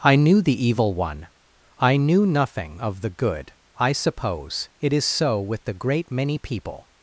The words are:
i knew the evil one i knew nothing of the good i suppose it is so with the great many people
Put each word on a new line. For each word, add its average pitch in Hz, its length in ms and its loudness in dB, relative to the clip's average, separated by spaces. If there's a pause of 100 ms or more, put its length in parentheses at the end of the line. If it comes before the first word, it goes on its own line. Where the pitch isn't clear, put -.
i 143 120 8
knew 160 260 6
the 135 240 0
evil 113 280 2
one 82 340 -4 (500)
i 131 180 2
knew 165 300 4
nothing 110 540 -2
of 101 200 -4
the 104 100 -4
good 87 420 -4 (240)
i 127 160 0
suppose 95 760 -4 (120)
it 143 120 0
is 147 120 0
so 120 360 0
with 104 240 -6
the 110 80 -4
great 135 380 -4
many 139 280 -2
people - 500 -10 (140)